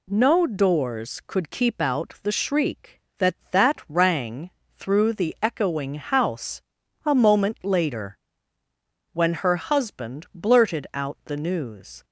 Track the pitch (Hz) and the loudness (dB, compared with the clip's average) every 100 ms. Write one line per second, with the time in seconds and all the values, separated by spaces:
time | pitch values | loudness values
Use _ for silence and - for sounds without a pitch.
0 | - 202 254 349 330 190 196 170 127 113 | -2 2 4 4 2 2 2 2 0 -4
1 | 113 - - 196 160 - 240 - 147 131 | -8 -12 -4 -4 -4 -2 -2 0 -2 -2
2 | - - 208 - - 285 240 - - _ | -4 -6 -6 -4 -2 0 -2 -4 -16 _
3 | _ _ 185 - _ 180 247 311 - 156 | _ _ -2 -2 _ 2 2 0 -4 2
4 | 185 160 117 120 175 _ _ _ - 202 | 2 2 -4 -8 -12 _ _ _ 0 2
5 | 220 220 160 - 202 - 196 156 135 147 | 2 0 -4 -2 -4 -2 -2 -2 -4 -6
6 | - 269 180 113 - - _ _ _ _ | -2 0 0 -2 -12 -14 _ _ _ _
7 | 302 269 220 208 196 220 190 185 156 120 | 0 4 6 4 2 -4 -2 0 0 -4
8 | 98 - _ _ _ _ _ _ _ _ | -8 -12 _ _ _ _ _ _ _ _
9 | _ 165 165 165 185 175 - 294 233 - | _ 0 0 2 0 0 0 0 0 -10
10 | 117 135 - 165 208 247 220 160 131 143 | -10 -10 -14 -8 2 4 4 -2 -6 -6
11 | 139 - - 147 160 185 123 104 95 - | -6 -8 -8 -4 -2 -4 -6 -10 -18 -20
12 | _ | _